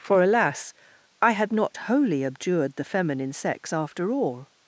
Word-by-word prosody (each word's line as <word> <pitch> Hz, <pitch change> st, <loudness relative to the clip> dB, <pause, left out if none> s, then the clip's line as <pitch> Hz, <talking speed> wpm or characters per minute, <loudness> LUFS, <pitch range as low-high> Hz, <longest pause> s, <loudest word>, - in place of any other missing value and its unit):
For 195 Hz, -3 st, +5 dB
alas, 225 Hz, +5 st, +2 dB, 0.5 s
I 230 Hz, +1 st, +7 dB
had 215 Hz, 0 st, -1 dB
not 215 Hz, -2 st, 0 dB
wholly 235 Hz, -, +1 dB
abjured 140 Hz, +1 st, -2 dB
the 145 Hz, -, -5 dB
feminine 140 Hz, -8 st, -2 dB
sex 155 Hz, -, -4 dB
after 165 Hz, +6 st, -2 dB
all! 135 Hz, -, -3 dB
180 Hz, 155 wpm, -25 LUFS, 140-215 Hz, 0.5 s, I